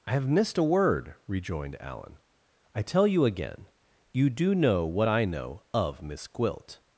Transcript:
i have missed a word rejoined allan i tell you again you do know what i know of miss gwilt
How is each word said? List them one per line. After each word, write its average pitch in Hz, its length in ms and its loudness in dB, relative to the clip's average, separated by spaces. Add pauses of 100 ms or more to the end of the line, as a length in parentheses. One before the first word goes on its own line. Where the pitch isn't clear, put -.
i 101 80 -6
have 135 140 0
missed 180 300 2
a 175 60 2
word 151 520 2 (120)
rejoined 82 540 -4
allan 58 360 -14 (560)
i 104 80 -4
tell 180 240 2
you 185 200 4
again 87 420 -4 (460)
you 135 160 4
do 160 260 0
know 110 300 4
what 95 240 0
i 110 180 2
know 69 380 -6 (120)
of 78 280 -2
miss 73 240 -10
gwilt - 520 -6 (180)